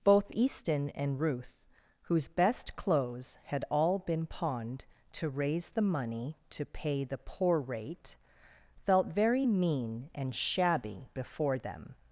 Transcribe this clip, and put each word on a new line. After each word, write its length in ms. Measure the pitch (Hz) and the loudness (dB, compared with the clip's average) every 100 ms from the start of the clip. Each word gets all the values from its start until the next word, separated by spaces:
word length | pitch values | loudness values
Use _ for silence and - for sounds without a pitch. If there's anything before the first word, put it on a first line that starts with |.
Both 280 | - 202 202 | 8 6 4
Easton 600 | - 262 - - 147 143 | 0 0 0 -2 -2 -2
and 280 | - 143 135 | -2 -2 0
Ruth 400 | 156 123 - _ _ _ _ _ | 0 0 -6 _ _ _ _ _
whose 240 | - 170 139 | 0 0 0
best 480 | - 185 254 - - | 2 2 2 -10 -6
clothes 640 | - 151 123 123 131 - | 0 2 0 -6 -12 -14
had 200 | - 139 139 | -6 -4 0
all 300 | 147 165 190 | 2 2 0
been 260 | 175 160 165 | -2 -4 -4
pawned 600 | - 160 123 113 131 - _ _ | -4 -2 -2 -6 -8 -12 _ _
to 180 | - 156 | -6 -4
raise 400 | 135 143 165 - | 0 0 0 -2
the 120 | - | 0
money 560 | 208 160 117 117 127 - _ | 0 0 -2 -4 -6 -8 _
to 160 | - 131 | -8 -6
pay 380 | - 151 143 | -4 -2 -2
the 140 | 135 131 | -2 -6
poor 420 | - - 180 165 | -10 0 2 2
rate 560 | 127 117 110 180 - - _ - - - - - | 0 -6 -6 -10 -14 -20 _ -20 -20 -20 -20 -6
felt 240 | - 190 - | 4 4 4
very 400 | 165 226 254 262 | 2 4 4 2
mean 640 | 196 175 143 113 113 139 - | 4 4 2 0 -4 -8 -4
and 180 | 135 | -4
shabby 760 | 120 - - 180 160 107 165 135 | -2 -2 2 2 2 -2 -10 -10
before 440 | 131 123 - 147 131 | -8 -8 -2 0 0
them. 380 | 104 82 82 - - | -4 -10 -14 -18 -20